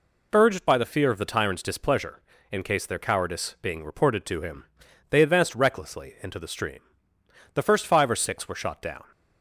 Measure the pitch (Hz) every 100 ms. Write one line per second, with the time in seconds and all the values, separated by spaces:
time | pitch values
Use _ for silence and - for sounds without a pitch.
0 | _ _ _ 214 220 185 - 127 117 151
1 | 139 101 104 113 104 90 - - - 131
2 | - - _ _ _ 98 - 101 - 90
3 | - 101 87 85 - - 95 82 76 -
4 | 147 107 - 85 82 71 - _ - _
5 | _ 143 151 180 165 113 131 - 78 -
6 | 69 - 95 90 82 - 80 65 _ _
7 | _ _ _ - _ - - 214 - 160
8 | 139 110 - 98 - 90 95 73 85 71
9 | - _ _ _